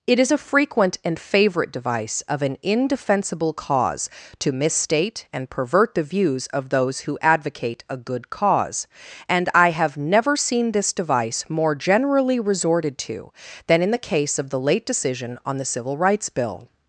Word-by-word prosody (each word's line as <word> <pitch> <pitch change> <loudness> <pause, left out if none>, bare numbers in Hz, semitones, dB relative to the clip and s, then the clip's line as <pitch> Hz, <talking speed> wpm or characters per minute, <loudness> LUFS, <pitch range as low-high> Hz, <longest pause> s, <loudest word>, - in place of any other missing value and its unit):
It 245 - +5
is 260 +2 +4
a 300 - +5
frequent 275 -9 +2
and 165 -2 -2
favorite 200 -4 +2
device 120 -3 -3
of 145 0 -5
an 135 -2 -2
indefensible 200 - 0
cause - - -1 0.3
to 150 - 0
misstate 160 - 0
and 130 -1 -7
pervert 160 - +2
the 175 - 0
views 145 -5 -1
of 135 -1 -5
those 135 0 0
who 145 -2 -6
advocate 155 -7 +1
a 135 - -7
good 125 -1 -8
cause, 205 -1 0 0.4
and 180 0 +2
I 175 0 +8
have 160 -3 -1
never 210 - +3
seen 240 -5 +1
this 205 -2 +1
device 125 - -1
more 160 -1 0
generally 255 - +2
resorted 170 - 0
to - - -10 0.3
than 165 +1 +5
in 190 +5 +1
the 240 - +1
case 150 -10 -1
of 140 -2 -5
the 135 - -2
late 150 - +1
decision 125 - -3
on 135 0 -4
the 135 - -6
Civil 130 +2 -3
Rights 195 +4 +2
Bill. 115 -8 -5
160 Hz, 170 wpm, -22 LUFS, 135-205 Hz, 0.4 s, I